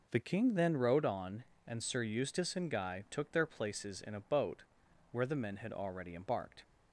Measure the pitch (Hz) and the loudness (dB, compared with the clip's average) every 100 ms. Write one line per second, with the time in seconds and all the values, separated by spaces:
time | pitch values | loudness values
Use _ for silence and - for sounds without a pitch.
0 | _ 127 - 185 254 190 170 151 120 143 | _ -2 0 2 4 4 4 4 6 6
1 | 147 98 92 107 - - - 117 - 131 | 4 0 -4 -8 -12 -20 -8 -6 -2 -2
2 | 113 110 135 - 175 185 170 113 92 104 | 0 0 0 0 -2 -2 -2 -2 -2 -6
3 | - - 147 165 156 - 107 - 101 92 | -4 -4 0 0 0 0 -4 -2 -8 -8
4 | 107 104 - 147 98 - - _ _ - | -8 -8 2 2 2 -4 -14 _ _ -20
5 | _ 120 127 151 104 101 107 101 98 92 | _ -2 0 0 -2 -6 -8 -4 -4 -6
6 | 87 85 98 110 - - - _ _ | -8 -8 -2 -2 -2 -14 -20 _ _